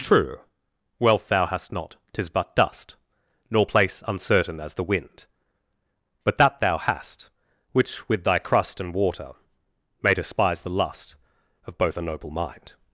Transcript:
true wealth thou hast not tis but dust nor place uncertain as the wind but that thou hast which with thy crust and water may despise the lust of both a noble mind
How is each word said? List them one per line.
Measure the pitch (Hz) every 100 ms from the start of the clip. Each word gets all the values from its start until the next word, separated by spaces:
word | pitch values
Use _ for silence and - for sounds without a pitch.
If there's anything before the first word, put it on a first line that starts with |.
true | - 165 69 65 _ _ _ _ _ _
wealth | 117 107 -
thou | 98
hast | 90 90 -
not | 95 80 - _
tis | - 90
but | 95 -
dust | - 107 - - _ _ _ _ _ _
nor | 110
place | 101 110 98 - -
uncertain | 98 - 101 87 80
as | 76
the | -
wind | 87 95 - - - _ _ _ _ _ _ _ _ _
but | - -
that | 139 -
thou | 98 82
hast | - 87 - - - _ _ _ _
which | 131 - - -
with | 107
thy | 90 87
crust | - 117 92 -
and | 90
water | 90 98 - 67 - _ _ _ _ _ _
may | 104
despise | 95 82 - 98 85
the | 90
lust | 92 82 - - - _ _ _ _ -
of | 87
both | 87 87
a |
noble | 82 78 78
mind | 80 80 - - _ _